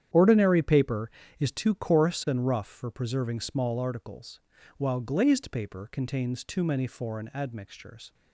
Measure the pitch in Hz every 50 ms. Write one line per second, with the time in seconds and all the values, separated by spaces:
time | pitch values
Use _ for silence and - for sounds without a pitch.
0 | _ _ - 165 185 208 226 214 202 190 180 170 156 - 156 147 131 - 120 107
1 | 113 117 _ - - - _ _ 147 131 _ - - 220 202 _ - - 175 156
2 | 156 170 170 - - 151 131 123 123 131 127 110 101 - - - - 120 - -
3 | 127 113 123 135 127 117 117 110 - - _ 139 127 120 117 123 127 127 120 110
4 | _ - 95 - - - - _ _ _ _ _ - - _ _ 139 135 127 127
5 | 120 117 135 170 247 294 277 254 - - - 127 104 101 - 92 101 - - 135
6 | 127 120 - 131 127 123 123 123 - - - 185 175 160 143 131 131 120 - -
7 | 127 113 110 110 110 113 - 139 143 127 117 107 98 _ - - - - 110 110
8 | - - _ _ _ _